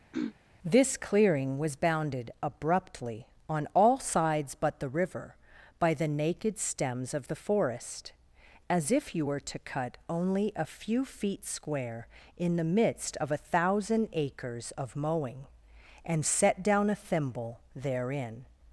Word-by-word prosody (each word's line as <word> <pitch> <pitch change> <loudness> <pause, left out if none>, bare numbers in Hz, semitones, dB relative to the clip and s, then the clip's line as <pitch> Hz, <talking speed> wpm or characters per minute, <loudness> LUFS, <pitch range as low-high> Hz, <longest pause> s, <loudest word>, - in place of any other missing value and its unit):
This 260 +9 +6
clearing 175 - +3
was 155 -1 -2
bounded 150 -6 0
abruptly, 145 -7 -2 0.2
on 155 -2 -1
all 230 +8 +8
sides 155 - +1
but 155 -3 -1
the 145 - -4
river, 175 +7 -3 0.4
by 165 -2 +4
the 165 0 0
naked 165 +8 -1
stems 130 -4 -2
of 145 -5 -4
the 160 - -4
forest, 150 - -2 0.6
as 175 +3 +2
if 285 -5 +1
you 160 -3 0
were 145 0 -1
to - - -8
cut 125 -3 -6
only 190 +5 0
a 160 - -1
few 235 - -2
feet 205 -6 -5
square 120 -6 -5 0.3
in 175 0 0
the 165 - +1
midst 205 +6 +2
of 155 -1 -3
a 150 - +2
thousand 200 +7 +2
acres 125 -7 -5
of 140 -2 -8
mowing, 145 -3 -3 0.6
and 160 -3 0
set 195 -2 +5
down 205 +1 +4
a - - +2
thimble 130 - -3 0.2
therein. 130 -2 -4
155 Hz, 140 wpm, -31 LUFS, 135-190 Hz, 0.6 s, all